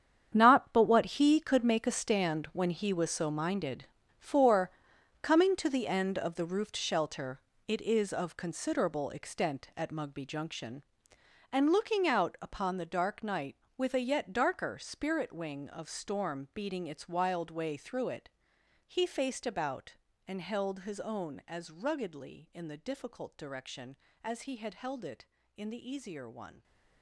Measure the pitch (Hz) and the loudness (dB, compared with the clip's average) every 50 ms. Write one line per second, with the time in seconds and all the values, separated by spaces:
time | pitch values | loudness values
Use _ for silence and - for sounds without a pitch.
0 | _ _ _ _ _ _ - 214 226 240 269 - - - - 233 220 - 226 226 | _ _ _ _ _ _ 4 8 10 10 10 10 6 4 6 6 8 8 8 6
1 | - - - - 285 294 302 311 - - 269 254 226 240 226 226 - 247 - - | 6 2 2 4 6 6 6 4 4 4 2 4 4 4 2 2 0 -2 -2 -2
2 | - - 220 196 185 165 156 156 151 - - 160 185 180 170 - 214 202 190 170 | 0 2 2 2 4 2 0 -2 -4 -6 -2 0 0 0 0 0 -2 -2 0 0
3 | 165 156 - - 165 151 151 151 156 175 196 202 160 135 123 120 - - _ _ | 0 0 0 -2 -2 -2 0 -2 -2 -2 -2 -2 -4 -4 -6 -8 -12 -20 _ _
4 | _ _ _ _ - - - 285 269 240 214 190 185 - - _ _ _ _ _ | _ _ _ _ -10 2 4 8 8 8 8 6 4 0 -6 _ _ _ _ _
5 | _ _ _ _ - - 311 320 370 392 381 - - 302 262 262 226 - 180 190 | _ _ _ _ 2 6 6 8 8 6 4 2 0 0 0 0 0 0 0 0
6 | 190 190 196 - - 170 170 - 170 170 180 202 214 - - - - - 202 165 | 0 0 -2 -2 -4 -4 -2 -2 -4 -2 -2 -4 -4 -4 -4 -6 -2 0 2 2
7 | 151 143 - - 139 131 131 - _ _ _ _ _ - 214 - - - 226 220 | 0 0 -2 -8 -6 -8 -8 -10 _ _ _ _ _ -4 -4 -2 0 2 2 2
8 | 208 196 - 127 180 160 - - - 170 156 - - 311 320 294 208 170 160 151 | 2 0 -2 -4 -4 -4 -6 -6 -6 -6 -6 -4 -4 -2 2 2 0 0 0 -2
9 | 143 - - 147 - - - - 202 160 139 135 - - _ - 165 147 156 156 | -4 -4 -6 -10 -12 -12 -2 -2 0 0 0 -4 -10 -14 _ -8 -6 -6 -4 -6
10 | 151 143 139 147 135 131 - 151 156 160 - - - 113 120 139 - _ _ _ | -6 -6 -8 -10 -10 -6 -6 -6 -6 -6 -8 -10 -10 -10 -12 -12 -16 _ _ _
11 | _ _ - _ _ _ _ _ _ _ - 269 285 302 349 415 453 - 440 403 | _ _ -20 _ _ _ _ _ _ _ 0 2 4 6 4 4 2 2 0 2
12 | 359 320 254 208 175 - - - - - - - 202 185 185 185 165 170 - 180 | 2 4 4 4 2 0 -2 -10 -14 -14 -6 -4 -2 -2 -2 -2 -6 -4 0 0
13 | 175 202 214 - - 214 196 170 139 139 - _ _ _ _ - 262 254 - 262 | 0 0 -2 -4 -6 -4 -2 -2 -4 -6 -10 _ _ _ _ -2 -2 0 0 0
14 | 247 240 277 302 - 180 185 240 262 339 370 - 190 135 101 - - - - _ | 0 2 0 0 -2 -2 0 2 2 2 0 -2 -4 -6 -6 -8 -12 -14 -10 _
15 | - 294 320 320 247 - - 165 170 151 143 139 143 107 - 165 160 - - - | -2 -2 0 0 -2 -4 -6 -8 -6 -6 -6 -8 -10 -10 -10 -12 -12 -10 -12 -12
16 | - - 202 202 196 165 143 135 139 - _ - 202 202 185 180 180 143 156 - | -6 -4 -2 -2 -2 -2 -4 -6 -8 -10 _ -8 -6 -4 -4 -4 -6 -6 -10 -12
17 | - - 170 175 180 185 185 170 170 165 160 165 160 160 147 139 - - - 254 | -12 -4 0 0 2 2 0 -2 -4 -4 -4 -4 -2 -2 -4 -6 -10 -6 -4 -2
18 | 247 175 123 110 _ - _ _ _ _ _ _ _ _ _ _ _ _ - 349 | -2 -2 -4 -6 _ -18 _ _ _ _ _ _ _ _ _ _ _ _ -2 -2
19 | 359 349 - - 269 262 - - - 254 190 180 156 143 131 - _ - - _ | -2 0 0 -2 -2 -2 -2 -4 -6 -4 -2 -2 -2 -2 -4 -6 _ -18 -20 _
20 | _ _ _ _ _ - 190 190 165 180 214 202 196 196 190 190 180 220 202 202 | _ _ _ _ _ -10 -10 -8 -6 -4 -4 -2 -2 -2 -4 -6 -8 -10 -10 -8
21 | - 214 220 208 180 156 135 - _ - 165 170 170 160 156 165 208 285 320 285 | -8 -6 -4 -4 -6 -6 -8 -12 _ -10 -10 -10 -10 -12 -16 -6 -4 -4 -2 -2
22 | 233 175 156 143 127 139 147 - 156 _ _ 170 170 151 147 147 _ 254 277 - | -6 -8 -8 -12 -14 -14 -16 -18 -20 _ _ -12 -10 -10 -10 -10 _ -8 -8 -8
23 | - 233 - - 156 - _ - 160 139 135 131 - - - 143 123 127 139 _ | -10 -14 -10 -12 -12 -12 _ -14 -12 -10 -10 -10 -10 -12 -14 -12 -14 -16 -16 _
24 | _ _ _ _ - 220 233 226 - 277 262 214 220 214 190 - - 262 277 254 | _ _ _ _ -8 -8 -8 -8 -8 -12 -10 -8 -8 -10 -10 -8 -10 -8 -8 -8
25 | 202 147 113 _ - _ _ _ _ _ _ - 208 214 233 240 - 247 269 285 | -8 -10 -12 _ -18 _ _ _ _ _ _ -10 -10 -8 -10 -10 -10 -10 -10 -10
26 | - 214 165 143 127 113 123 123 104 - - - _ _ _ _ _ _ _ _ | -10 -10 -10 -10 -10 -12 -12 -14 -14 -16 -16 -20 _ _ _ _ _ _ _ _